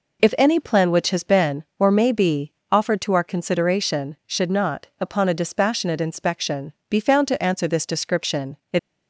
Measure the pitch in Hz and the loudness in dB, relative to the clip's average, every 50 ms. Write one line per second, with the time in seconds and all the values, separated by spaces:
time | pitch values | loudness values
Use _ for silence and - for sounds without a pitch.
0 | _ _ _ _ 220 214 - - 262 294 330 339 - - - 202 185 175 170 175 | _ _ _ _ 2 2 4 4 4 4 4 2 0 2 2 2 4 4 2 2
1 | 165 - 190 175 - - 196 190 170 147 143 143 - _ _ _ 202 196 202 208 | 0 0 -4 -4 0 2 2 2 2 0 -2 -6 -10 _ _ _ 2 4 4 4
2 | 226 254 240 214 196 170 151 143 143 151 _ _ _ _ - 208 214 - 220 190 | 2 2 2 2 2 2 0 -2 -4 -8 _ _ _ _ 0 0 2 0 -4 -2
3 | - - 190 175 170 - - 180 165 - 185 170 170 175 185 202 - - 170 147 | 0 0 0 0 0 0 -6 -6 -2 -2 0 0 2 2 0 0 -2 -4 -4 -4
4 | 139 139 156 _ _ _ - - 185 170 190 202 202 165 143 - - _ _ _ | -6 -8 -12 _ _ _ -4 -4 -2 0 0 0 0 -2 -4 -8 -12 _ _ _
5 | 185 - - 202 196 185 175 156 175 - - - 196 214 233 - - 175 160 156 | -8 -4 -2 0 0 0 0 -2 -4 -4 -2 0 0 0 0 -2 -4 -4 -2 -2
6 | 165 160 - - - 175 170 _ - - 151 139 139 151 _ _ _ _ 214 214 | -4 -6 -6 -4 -4 -4 -4 _ -6 -6 -6 -6 -8 -12 _ _ _ _ -2 0
7 | - - 269 285 277 - 262 - - 185 185 - 180 160 170 160 - - 165 160 | 2 4 2 2 2 0 -2 -2 0 -2 -2 -2 -2 -2 -2 -2 -2 -4 -6 -6
8 | - - 180 170 - - - 143 135 135 139 _ _ _ - 175 _ _ _ _ | -4 -4 -4 -4 -2 -4 -6 -6 -6 -8 -12 _ _ _ -4 -4 _ _ _ _
9 | _ | _